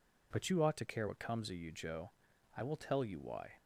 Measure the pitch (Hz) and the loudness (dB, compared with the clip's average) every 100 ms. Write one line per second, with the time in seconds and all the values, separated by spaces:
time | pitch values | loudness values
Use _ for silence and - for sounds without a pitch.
0 | _ _ _ - - 185 156 - 113 - | _ _ _ -4 2 6 6 4 -2 0
1 | 104 - - 117 107 90 82 82 80 80 | -2 -2 -2 0 0 -4 -6 -4 -4 -4
2 | 92 _ _ _ _ - 120 156 - 139 | -6 _ _ _ _ -4 -4 -4 0 2
3 | 117 82 62 55 50 - | 2 -4 -4 -6 -6 -14